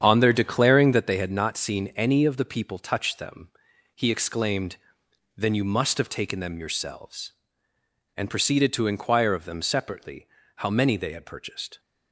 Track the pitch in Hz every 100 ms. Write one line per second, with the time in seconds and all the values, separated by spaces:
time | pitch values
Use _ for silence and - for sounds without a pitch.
0 | 107 113 123 117 110 - 123 135 143 120
1 | - 95 92 98 107 - - 101 98 -
2 | 117 139 151 131 131 - 87 92 - 117
3 | - - - - 87 _ _ _ _ -
4 | 120 107 - 117 107 98 92 - _ _
5 | _ _ _ - 110 107 98 107 135 -
6 | - - 104 95 90 82 80 - 73 -
7 | - - - _ _ _ _ _ _ _
8 | _ - 101 104 - 143 135 - 107 101
9 | - 117 113 90 87 82 - 139 - -
10 | - 67 _ _ _ - 104 110 135 101
11 | 85 82 - 73 - - - - _ _
12 | _